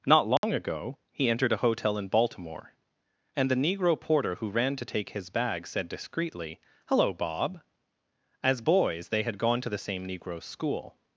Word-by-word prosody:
Not - - +8
long - - +2
ago 130 +5 -4
he 135 -4 +1
entered 120 +2 +3
a - - -2
hotel 110 -3 +2
in 100 -1 -4
Baltimore 105 -6 -1 0.6
and 135 0 +2
the 145 +10 +2
Negro 175 -4 +4
porter 150 - +1
who 110 +1 -4
ran 120 +6 +1
to 125 - -6
take 105 -3 -3
his 95 -3 -7
bag 95 -5 -2
said 85 -2 -3
discreetly: 85 - -5 0.3
"Hello, - - +4
Bob." 85 - -3 0.8
As 130 -2 +3
boys 115 - +3
they 110 -1 +1
had 115 -5 -3
gone 120 +3 +2
to - - -4
the 105 - -2
same 95 -2 -5
Negro 90 -2 -7
school. - - -5
115 Hz, 175 wpm, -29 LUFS, 95-130 Hz, 0.8 s, Not